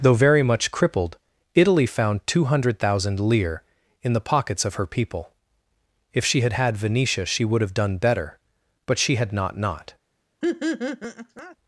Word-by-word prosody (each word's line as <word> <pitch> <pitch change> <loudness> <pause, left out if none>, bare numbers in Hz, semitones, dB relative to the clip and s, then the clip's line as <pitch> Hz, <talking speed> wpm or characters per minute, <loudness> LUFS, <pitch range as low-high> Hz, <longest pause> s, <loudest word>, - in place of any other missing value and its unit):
Though 130 -2 +7
very 140 +4 +6
much 115 -4 +1
crippled, 95 - -1 0.4
Italy 175 -5 +6
found 105 -3 -2
two 170 -3 +2
hundred 125 -5 +1
thousand 100 -1 -1
lire 100 -7 0 0.4
in 120 -2 -1
the 115 - +1
pockets - - 0
of - - -5
her - - -3
people. - - -5 0.8
If - - 0
she 140 - +3
had 120 0 0
had 120 -4 0
Venetia 110 -2 0
she 115 - 0
would 115 0 +1
have 95 -3 -2
done 100 -3 -1
better; 120 +5 -1 0.5
but - - 0
she 145 - +3
had 115 -3 -3
not 95 -1 -3
not. 100 -7 -6
115 Hz, 160 wpm, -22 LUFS, 100-130 Hz, 0.8 s, Though